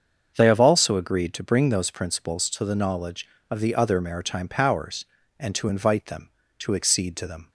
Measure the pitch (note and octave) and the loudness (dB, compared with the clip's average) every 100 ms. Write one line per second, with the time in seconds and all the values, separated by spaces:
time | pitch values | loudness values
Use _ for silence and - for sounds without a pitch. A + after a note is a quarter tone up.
0 | _ _ _ - A2+ A2 C3 E3+ - G2 | _ _ _ 4 6 8 6 6 2 0
1 | F2 F#2+ E2+ - F#2 A#2+ C#3+ G2+ F2+ - | 0 -2 -2 -6 0 2 2 0 -2 -6
2 | F2+ - - E2+ - - G2+ G2+ G2 F2+ | -6 -6 -6 -4 -6 -4 -4 -2 -2 -2
3 | F2 F2 - _ _ A2 A2 A#2 A#2 F#2 | -6 -10 -16 _ _ -2 0 2 2 0
4 | F2 E2+ - F#2 F#2 - C3+ F#2 - - | -2 -6 -6 -6 -6 0 0 0 -4 -12
5 | - _ _ _ A#2+ F#2 A2 G2 G#2+ G#2+ | -16 _ _ _ -6 -4 -4 0 2 2
6 | - D#2+ E2 _ _ _ - F#2+ - - | -4 -14 -14 _ _ _ -4 -2 0 0
7 | F2+ F2 F2+ D#2+ D#2+ | -2 -6 -10 -10 -12